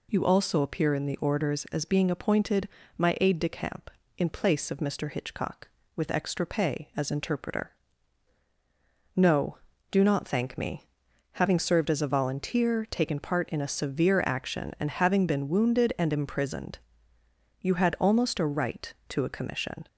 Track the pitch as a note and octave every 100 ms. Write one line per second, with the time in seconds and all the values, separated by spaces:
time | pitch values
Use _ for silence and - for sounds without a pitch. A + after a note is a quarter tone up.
0 | _ G3 - F#3+ - D#3 C#3+ - D3+ C#3+
1 | C#3+ - C#3+ D3 D3 D3 - D#3+ C3+ F#3+
2 | F#3 F3 - G#3+ G3+ G3+ F#3+ - - -
3 | F3 - F#3+ E3 E3 - - - - _
4 | _ - E3+ - G3+ D3+ - C#3 C#3+ -
5 | D3 - - - - - - _ _ -
6 | D#3 D#3 - - F3 - E3 - - -
7 | C#3+ D3 - D3+ - - - _ _ _
8 | _ _ _ _ _ _ _ _ _ _
9 | _ - F3+ D3 C#3 - - _ _ G3
10 | G3 G#3 - C3 C3 - - - _ _
11 | _ _ _ - F#3 F3 - E3+ D#3 D3
12 | D3 C3+ C3 C#3 - A#3+ A#3 A3+ A3 -
13 | D#3+ D3 - F3+ - D#3 C#3+ - C#3+ C#3
14 | F3 G3 - C3 - - - - D3 -
15 | F3+ G3 F3 C#3 C#3 F#3 A3+ A#3+ A#3+ -
16 | E3 D3+ C#3+ - C#3 - - - _ _
17 | _ _ _ _ _ _ F3+ F3 F3+ -
18 | F#3 A3 B3 - D#3 C#3+ B2 - - -
19 | _ - C3 - B2+ - - - -